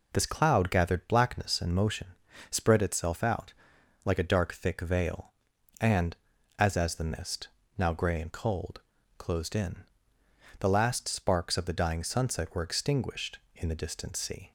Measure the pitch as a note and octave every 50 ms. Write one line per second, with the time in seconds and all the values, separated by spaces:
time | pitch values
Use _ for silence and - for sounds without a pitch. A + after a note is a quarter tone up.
0 | _ _ - B2+ - - - - D3+ D#3+ C#3 G2+ F2+ F2+ - F#2+ F2 - F2+ F2
1 | _ - A2+ A#2 B2 - - - - - - - F#2 F2 F2 F#2 G#2 G#2+ - -
2 | - - - _ _ _ - - - - - - - - A2+ G#2 G2+ F2 - -
3 | - E2+ E2+ - - A#2 G#2+ - - - - _ - _ _ _ _ _ _ _
4 | _ G2 F#2+ - F2 E2 G2+ F2+ F2 - - - - F#2 E2+ - F2 E2 F2+ F2+
5 | F2 E2 E2 - - - _ _ _ _ _ _ _ _ _ - A2+ A2+ G#2+ F2+
6 | F2 E2+ - _ _ _ _ _ _ _ _ - G#2 G#2 - F2 E2+ E2+ - -
7 | D#2+ D#2+ - - E2 - - - - - _ _ _ _ _ - F#2 E2 E2 E2+
8 | F2+ F2 E2+ D#2+ D#2+ D#2+ - - - A#2 G2 E2+ - - - - _ _ _ _
9 | _ _ _ _ - - F2 E2 D#2+ - - G#2+ G2 E2 - - - _ _ _
10 | _ _ _ _ _ _ _ _ - - - - - G2 F#2+ G2+ A2+ A#2+ A#2+ -
11 | - - - - _ - F#2 F2 E2+ - - - F2 F2 D#2+ - F2 E2 E2 E2
12 | E2 - - B2 B2+ A#2+ - - E2 - - F2+ E2 - - - - - C#3+ C3+
13 | G#2+ D#2+ - - - - - - _ _ _ - - D#2+ D#2+ D#2+ - F2 - -
14 | - F2 - - - - - - - -